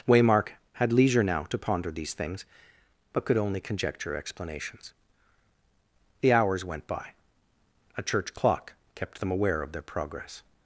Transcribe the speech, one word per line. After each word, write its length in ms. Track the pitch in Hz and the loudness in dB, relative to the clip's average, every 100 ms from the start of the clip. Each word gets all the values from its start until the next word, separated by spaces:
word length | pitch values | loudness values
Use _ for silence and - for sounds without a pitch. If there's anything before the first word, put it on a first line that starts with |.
| - | 6
Waymark 460 | 120 120 107 - - _ | 6 8 4 2 -14 _
had 200 | - 120 | -2 2
leisure 300 | 120 135 123 | 4 6 4
now 200 | 98 82 73 | 2 0 -4
to 80 | 110 | -6
ponder 340 | - 90 87 | -2 -2 -4
these 220 | 80 76 | -8 -10
things, 320 | - 80 92 - - - _ _ _ _ | -6 -6 -8 -14 -20 -20 _ _ _ _
but 120 | - | -6
could 120 | - 113 | 0 0
only 220 | 104 95 | 0 -4
conjecture 560 | - 101 85 - 82 | -6 -4 -4 -6 -8
explanations. 760 | 73 - - 85 76 - - - _ _ _ _ _ _ _ _ _ _ _ _ _ | -8 -8 -10 -10 -10 -12 -14 -20 _ _ _ _ _ _ _ _ _ _ _ _ _
The 120 | 135 | 4
hours 300 | 117 101 95 | 4 4 0
went 240 | 90 78 - | -4 -10 -8
by; 240 | - - _ _ _ _ _ _ _ _ - | -8 -8 _ _ _ _ _ _ _ _ -8
a 60 | |
church 300 | - 107 - | -2 -2 -2
clock 400 | - 120 87 - - _ | 0 2 2 -6 -20 _
kept 240 | - - - | -10 -10 -6
them 120 | 95 | -4
aware 300 | 92 101 80 | 0 0 0
of 100 | 73 | -4
their 100 | 80 | -10
progress. 600 | - - 78 - - - _ _ | -8 -8 -6 -10 -14 -18 _ _